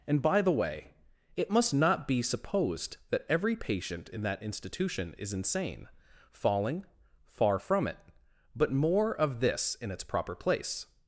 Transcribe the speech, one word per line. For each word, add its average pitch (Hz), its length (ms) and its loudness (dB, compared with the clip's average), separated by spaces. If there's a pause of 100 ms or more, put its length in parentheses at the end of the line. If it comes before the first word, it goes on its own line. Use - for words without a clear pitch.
And 147 140 2
by 160 200 4
the 185 100 4
way, 82 420 -2 (440)
it 175 140 0
must 233 220 4
not 156 340 2
be 127 160 2
supposed - 720 -2 (140)
that - 180 0
every 190 260 2
patient 92 540 -4
in 104 140 -6
that 101 200 -2
institution 98 760 -4
is 101 140 -8
insane; 95 560 -4 (420)
falling 110 560 0 (380)
far 104 340 2
from 175 320 0
it; - 100 -6 (560)
but 135 180 2
more 175 440 2
of 135 240 0
this - 360 0
in 110 140 -8
its 90 140 -8
proper 87 320 -4
place. - 500 -4 (220)